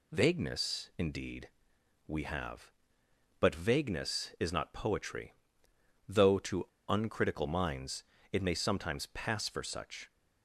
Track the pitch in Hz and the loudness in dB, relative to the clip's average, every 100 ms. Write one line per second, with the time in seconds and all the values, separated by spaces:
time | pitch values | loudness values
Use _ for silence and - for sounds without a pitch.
0 | _ 151 131 180 71 60 - - - - | _ 2 4 4 -4 -4 -4 -6 -8 -4
1 | 82 71 64 62 - _ _ _ _ _ | -4 -2 -8 -12 -16 _ _ _ _ _
2 | - 78 67 76 60 60 - _ _ _ | -6 -6 -4 -4 -6 -10 -18 _ _ _
3 | _ _ _ _ 95 85 90 139 131 80 | _ _ _ _ 2 2 2 2 2 -4
4 | 67 - - - 87 82 - - 113 90 | -2 -6 -6 -2 0 0 -2 -4 0 0
5 | - 58 57 _ _ _ _ _ _ _ | -2 -10 -12 _ _ _ _ _ _ _
6 | - 101 98 98 - 92 - _ - 101 | 0 8 8 8 0 -4 -4 _ 0 0
7 | 110 - 101 - 73 85 87 67 65 - | 0 0 0 0 0 2 0 -2 -8 -10
8 | _ _ _ 98 95 85 - 98 87 73 | _ _ _ -2 0 0 0 0 -2 -6
9 | - - - 107 - - - - - - | -6 -6 -4 -2 -2 -6 -6 -8 -10 -14
10 | - _ _ _ | -16 _ _ _